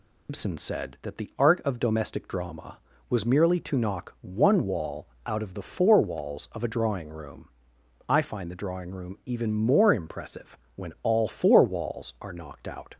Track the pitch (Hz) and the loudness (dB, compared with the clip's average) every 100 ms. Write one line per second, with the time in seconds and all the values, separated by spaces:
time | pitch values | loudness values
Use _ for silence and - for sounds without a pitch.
0 | _ _ - - 101 82 - 78 67 - | _ _ -6 -2 0 0 -2 -2 -6 -8
1 | 110 - 107 - 139 175 147 120 117 110 | -12 -8 -10 4 4 4 0 0 0 2
2 | 107 107 - 92 87 80 - - _ _ | 0 -4 -4 -6 -4 -8 -14 -18 _ _
3 | _ 123 107 135 170 175 - 135 110 92 | _ 0 4 4 4 2 0 0 0 -2
4 | - _ 98 95 160 208 98 90 76 73 | -10 _ -10 2 4 4 2 -2 -4 -8
5 | - _ - 107 101 92 - - 185 202 | -12 _ -6 -4 -4 -8 -10 0 6 6
6 | 101 80 73 73 - 110 113 113 113 98 | 4 -4 -6 -8 -8 -4 -2 0 0 -2
7 | 78 78 73 73 80 _ _ _ _ _ | -6 -10 -12 -14 -18 _ _ _ _ _
8 | - 143 147 104 87 90 98 92 90 95 | 0 0 0 -6 -6 -6 -6 -6 -6 -8
9 | 90 95 - 117 113 107 110 151 220 120 | -8 -10 -8 -4 -2 0 4 6 6 4
10 | 80 - 78 - - - _ - 90 - | -2 -10 -10 -12 -16 -20 _ -10 -10 -4
11 | 113 113 107 - 190 226 117 90 78 - | 0 2 0 0 6 6 6 0 -6 -8
12 | - _ 101 87 78 - - 71 - | -10 _ -12 -10 -12 -10 -10 -10 -12